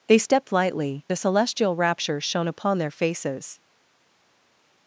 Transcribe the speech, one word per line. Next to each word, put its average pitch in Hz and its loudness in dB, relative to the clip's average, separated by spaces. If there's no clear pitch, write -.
They 226 8
stepped 269 2
lightly, 151 -2
a 180 0
celestial 196 0
rapture 170 -2
shone 170 -2
upon 190 -2
their 151 -2
faces. 160 -6